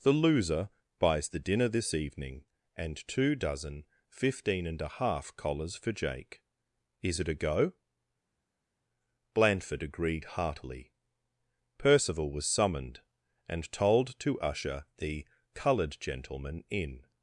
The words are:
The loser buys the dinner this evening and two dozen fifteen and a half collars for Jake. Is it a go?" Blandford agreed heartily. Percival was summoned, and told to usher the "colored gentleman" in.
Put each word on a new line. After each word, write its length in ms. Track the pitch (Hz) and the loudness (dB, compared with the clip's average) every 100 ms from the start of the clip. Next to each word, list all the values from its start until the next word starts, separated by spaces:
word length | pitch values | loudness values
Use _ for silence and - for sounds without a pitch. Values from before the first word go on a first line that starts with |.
The 120 | 139 | 6
loser 560 | 151 160 147 87 78 98 _ _ _ | 6 6 4 4 0 -2 _ _ _
buys 320 | 87 78 - | 4 4 0
the 100 | 82 | -4
dinner 280 | 80 104 123 | 0 2 2
this 260 | 113 - | 2 0
evening 520 | 80 73 - 67 65 _ _ _ | -2 -4 -6 -10 -12 _ _ _
and 220 | - 82 76 - | -8 -6 -6 -6
two 280 | - 139 | 0 0
dozen 500 | 143 80 71 78 73 - _ _ | 0 -2 -4 -8 -12 -16 _ _
fifteen 560 | - 127 - - 92 | -2 -2 0 -2 0
and 160 | 85 82 | -2 -4
a 60 | 76 | -6
half 480 | - 123 76 - | -2 -2 -2 -6
collars 400 | - - 71 80 | -6 -4 -2 -6
for 160 | - - | -6 -6
Jake. 500 | 107 76 65 - - _ _ _ _ _ _ | -4 -4 -6 -12 -20 _ _ _ _ _ _
Is 160 | 95 80 | -4 -2
it 100 | 82 | -2
a 60 | |
go?" 380 | 76 78 80 165 - _ _ _ _ _ _ _ _ _ _ _ _ _ _ _ | -2 0 2 0 -2 _ _ _ _ _ _ _ _ _ _ _ _ _ _ _
Blandford 480 | 110 110 98 - 73 | 4 6 4 -2 -6
agreed 440 | 76 - 82 80 - - | -6 -2 0 0 -4 -4
heartily. 540 | 82 73 65 64 64 _ _ _ _ _ _ _ _ - | -4 -4 -12 -14 -16 _ _ _ _ _ _ _ _ 0
Percival 520 | 139 143 - 80 76 | 6 6 4 -2 -2
was 140 | 73 | -2
summoned, 560 | - - 101 73 64 60 _ _ _ _ - | -2 2 2 2 -6 -14 _ _ _ _ -8
and 220 | 85 80 | -8 -6
told 480 | - 101 113 127 - | 2 6 6 4 -4
to 200 | 147 - | -4 -2
usher 440 | 78 71 76 69 - _ | -2 -2 -6 -6 -12 _
the 280 | 78 76 - _ _ | -6 -6 -10 _ _
"colored 420 | - 143 123 78 - | -4 0 2 0 -4
gentleman" 680 | - 65 - 67 69 82 - | -8 -8 -8 -8 -6 -8 -6
in. 380 | 104 76 65 _ _ | -4 -4 -8 _ _